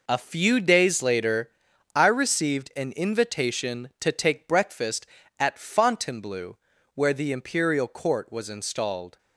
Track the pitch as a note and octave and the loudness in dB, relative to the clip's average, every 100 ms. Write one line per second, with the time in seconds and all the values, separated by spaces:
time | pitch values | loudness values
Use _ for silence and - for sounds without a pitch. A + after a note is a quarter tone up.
0 | - B2 - E3 G3 B3 F3 F3+ F#3 D#3+ | -2 -4 -4 0 2 2 6 6 6 2
1 | B2+ A#2+ A2+ A2 A#2 _ _ _ _ D3 | 2 2 2 -2 -4 _ _ _ _ 4
2 | F3+ B3 C4+ - D3+ C#3 C3 C#3 C3 C#3+ | 4 4 0 0 0 -2 -6 -8 -8 -4
3 | F#3+ A3 A#3 - B2 - B2+ A#2+ B2 _ | -2 0 -2 0 -2 -2 -6 -6 -12 _
4 | E3 - E3 C#3 - E3+ G3+ - A2+ - | -2 2 0 0 0 0 2 -4 -6 -6
5 | - - _ _ C#3 - - - A#3 A3 | -10 -20 _ _ -2 -2 -2 2 2 2
6 | - A#2 G2+ F#2+ F2+ - _ _ _ - | -8 -8 -8 -8 -10 -14 _ _ _ 0
7 | C#3+ C#3 D3 B2+ - E3+ E3 D3+ B2 - | 0 0 -2 -4 -4 -2 0 0 -2 -4
8 | E3+ B2 - A2+ G#2 G#2 - - G#2+ F#2 | -2 -2 -4 -10 -8 -10 -8 -4 -4 -4
9 | F2+ _ _ | -10 _ _